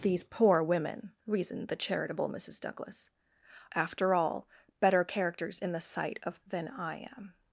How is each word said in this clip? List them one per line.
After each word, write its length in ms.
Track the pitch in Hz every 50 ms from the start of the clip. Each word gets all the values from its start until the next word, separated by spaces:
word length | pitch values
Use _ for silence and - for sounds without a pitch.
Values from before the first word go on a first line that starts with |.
"These 220 | - 202 185 - -
poor 400 | _ - - 226 208 180 160 160
women," 480 | 160 175 - 147 151 - - - 190 - _ _
reasoned 400 | 220 208 196 175 - - - -
the 80 | - -
charitable 520 | - - - 190 165 156 - 160 160 151
Missus 320 | 147 139 - - - - -
Douglas, 520 | - - - - - - - - - - _ _ _ _ _ _ _ - - - - - -
"after 400 | 170 165 165 - - 190 185 185
all, 320 | 175 165 - - - - _ - - _ _ _ _
better 240 | - 190 185 180 175
characters 560 | - - 208 185 170 170 - 170 - - -
in 140 | - 180 175
the 80 | 160
sight 400 | - - - 160 160 151 - - -
of 180 | 175 165 - _
Than 220 | 190 190 175 160
I 420 | - 269 262 180 160 151 - - - -
am. 180 | - 202 190 - _ _ _